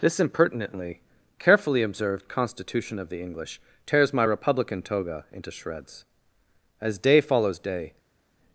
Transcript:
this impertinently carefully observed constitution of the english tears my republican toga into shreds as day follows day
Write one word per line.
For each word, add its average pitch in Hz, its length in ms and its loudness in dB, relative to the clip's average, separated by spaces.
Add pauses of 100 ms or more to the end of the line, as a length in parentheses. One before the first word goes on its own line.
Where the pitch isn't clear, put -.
this 165 180 0
impertinently 107 800 -2 (380)
carefully 151 460 4
observed 101 440 -4
constitution 113 720 -4
of 92 120 -8
the 87 120 -8
english 82 400 -10 (240)
tears 147 260 4
my 131 120 2
republican 113 600 0
toga 87 480 -4
into 92 220 -14
shreds - 540 -12 (720)
as 107 180 -4
day 139 220 8
follows 107 380 0
day 87 340 -6 (640)